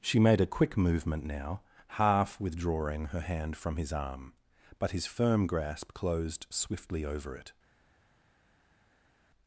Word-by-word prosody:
She 120 - +3
made 110 -2 +8
a 95 - +4
quick 155 - +2
movement 85 -5 +1
now, 75 +5 -6 0.3
half 100 -1 +3
withdrawing 80 -4 -2
her 90 +2 -5
hand 80 -2 -4
from 80 0 -5
his 80 -3 -4
arm, 65 -3 -6 0.5
but - - 0
his - - -2
firm 115 -4 +3
grasp 80 -3 -4
closed 80 -2 -3
swiftly 80 -2 -3
over 75 0 -6
it. - - -16
80 Hz, 135 wpm, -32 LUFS, 75-95 Hz, 0.5 s, made